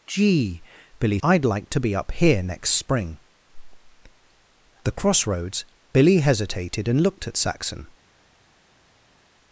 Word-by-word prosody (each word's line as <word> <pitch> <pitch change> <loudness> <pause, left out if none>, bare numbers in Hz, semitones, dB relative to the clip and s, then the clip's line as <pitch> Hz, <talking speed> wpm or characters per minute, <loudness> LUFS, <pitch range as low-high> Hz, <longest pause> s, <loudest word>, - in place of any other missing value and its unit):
"Gee!" 155 - 0 0.4
Billy. 105 -3 -1
"I'd 180 -5 +2
like 105 -4 -2
to 145 - 0
be 115 -6 -3
up 95 - -6
here 160 - +2
next 90 -3 +1
spring." 95 - +2 1.7
The - - -2
crossroads 100 - 0 0.3
Billy 170 +7 +5
hesitated 110 - -2
and 135 +7 +2
looked 190 0 -2
at - - -8
Saxon. - - 0
120 Hz, 115 wpm, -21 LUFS, -, 1.7 s, Billy